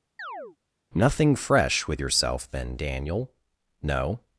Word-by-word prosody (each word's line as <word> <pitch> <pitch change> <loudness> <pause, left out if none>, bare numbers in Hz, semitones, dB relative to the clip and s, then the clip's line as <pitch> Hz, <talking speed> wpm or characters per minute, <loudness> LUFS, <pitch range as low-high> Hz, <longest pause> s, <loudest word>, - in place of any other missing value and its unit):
"Nothing 145 0 +4
fresh - - +3
with 75 -2 -4
yourself 65 -2 +1
then, 65 -2 -8
Daniel? 75 - -5 0.5
No?" 70 -4 -2
70 Hz, 95 wpm, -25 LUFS, -, 0.5 s, Nothing